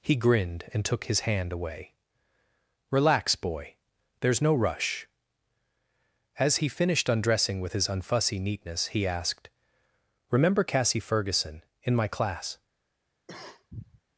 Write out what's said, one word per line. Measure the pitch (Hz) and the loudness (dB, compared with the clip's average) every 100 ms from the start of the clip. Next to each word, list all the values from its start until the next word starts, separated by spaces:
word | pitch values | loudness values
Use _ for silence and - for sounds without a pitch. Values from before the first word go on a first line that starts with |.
He | - | 2
grinned | 139 120 120 90 85 - | 4 6 4 2 -4 -4
and | 107 | -4
took | - - | 0 -2
his | - 107 | -2 -2
hand | - 104 90 | 0 0 -2
away. | 87 85 80 - _ _ _ _ _ _ _ _ _ _ | -4 -6 -8 -14 _ _ _ _ _ _ _ _ _ _
"Relax, | 135 151 135 - | 4 4 4 0
boy. | - 90 78 73 _ _ _ _ _ | -2 -2 -4 -8 _ _ _ _ _
There's | 127 117 | 0 2
no | 151 | 2
rush." | 147 98 - - - - _ _ _ _ _ _ _ _ _ _ _ _ - | 4 2 0 -4 -6 -12 _ _ _ _ _ _ _ _ _ _ _ _ -2
As | 143 - | 0 2
he | 147 | -2
finished | - 175 - - | 0 0 2 2
undressing | 113 107 110 - 95 | 2 2 2 0 -2
with | 90 | -4
his | 104 92 | -2 -2
unfussy | 95 - 120 - 98 | -2 0 0 0 -2
neatness, | 98 104 87 82 - | -4 -4 -6 -6 -2
he | 110 | -2
asked: | 95 87 87 - - _ _ _ _ _ _ _ _ | -2 -2 -4 -6 -14 _ _ _ _ _ _ _ _
"Remember | 123 165 202 | 4 4 2
Cassie | - 135 123 117 | 2 0 0 -2
Ferguson, | - 110 98 - 82 78 _ _ | 0 0 0 -2 -4 -10 _ _
in | - | 0
my | 120 107 | 2 0
class?" | - 110 87 - - _ _ _ _ _ _ - - - - _ 117 - - _ | -2 -4 -4 -10 -14 _ _ _ _ _ _ -20 -18 -18 -20 _ -16 -16 -20 _